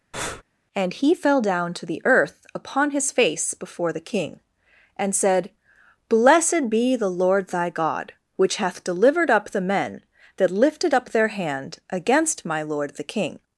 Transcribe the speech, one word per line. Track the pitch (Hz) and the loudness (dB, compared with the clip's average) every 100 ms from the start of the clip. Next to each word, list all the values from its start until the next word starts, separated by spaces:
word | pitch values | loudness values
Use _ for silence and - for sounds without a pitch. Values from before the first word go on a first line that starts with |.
| _ - - - _ _ _ 202 | _ -10 -8 -10 _ _ _ -4
And | 185 | -4
he | - 277 | 0 0
fell | 349 285 277 | 2 2 2
down | 208 175 175 | 2 -2 -4
to | 175 165 | -8 -8
the | 160 | -4
earth | 240 247 143 _ - | 2 4 2 _ -14
upon | 175 - 277 294 | -14 -6 -2 0
his | 277 - | 0 -2
face | - 202 156 - | 2 2 0 -6
before | - 185 - 170 | -8 -14 -4 -4
the | 160 | -4
king, | - 208 151 - _ _ _ _ _ - | -6 -6 -6 -12 _ _ _ _ _ -6
and | 202 196 | -4 0
said, | 196 185 185 _ _ _ _ _ _ | 2 2 -2 _ _ _ _ _ _
Blessed | 220 247 330 320 339 240 | 4 6 6 4 0 0
be | 220 247 254 | 0 0 0
the | 196 | -2
LORD | 180 185 196 190 | 0 2 2 0
thy | 180 175 | -4 -4
God, | 170 156 127 - _ _ - | -2 -4 -4 -8 _ _ -2
which | 190 - | 0 0
hath | 185 - | -4 -4
delivered | - 175 240 339 311 | -6 4 4 4 2
up | 214 202 | 2 0
the | 208 | -6
men | 185 196 123 98 _ _ - - | -2 -2 -4 -10 _ _ -20 0
that | 185 | 0
lifted | 190 285 302 359 | 4 2 2 0
up | 262 247 | 0 0
their | 226 220 | 0 0
hand | 208 165 135 143 - _ | -2 -6 -6 -8 -16 _
against | 185 196 277 320 - | -6 2 2 2 -4
my | 185 156 | -4 -4
lord | 156 147 143 - | -4 -4 -6 -8
the | |
king. | 147 220 151 - _ | -8 -4 -6 -8 _